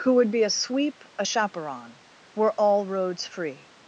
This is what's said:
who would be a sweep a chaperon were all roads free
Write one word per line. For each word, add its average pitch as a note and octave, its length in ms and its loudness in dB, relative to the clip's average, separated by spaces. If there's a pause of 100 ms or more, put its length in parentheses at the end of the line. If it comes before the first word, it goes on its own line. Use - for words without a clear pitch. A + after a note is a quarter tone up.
who B3+ 120 4
would A#3+ 160 4
be A3+ 100 0
a G#3 80 2
sweep C#4 540 -2 (160)
a G3+ 80 -2
chaperon D3+ 720 -4 (340)
were G#3+ 200 2
all G#3 340 2
roads F#3 400 -4
free D3 460 -10 (140)